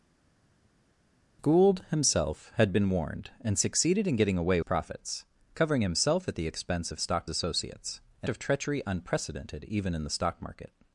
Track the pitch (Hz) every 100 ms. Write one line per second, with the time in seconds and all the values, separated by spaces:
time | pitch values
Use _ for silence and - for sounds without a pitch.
0 | _ _ _ _ _ _ _ _ _ _
1 | _ _ _ _ 143 170 196 185 - 156
2 | 139 - 76 78 - - 107 98 101 90
3 | 73 69 - - 110 98 107 - 156 190
4 | 190 117 101 92 85 90 - 85 - -
5 | - - - _ _ - 156 143 98 82
6 | - 175 180 - 80 - - 87 82 80
7 | - 85 - 78 87 73 - - - -
8 | _ _ - 113 - 139 - 143 - 92
9 | - 156 - 73 69 76 - 104 95 82
10 | 73 - 87 - - - - _ _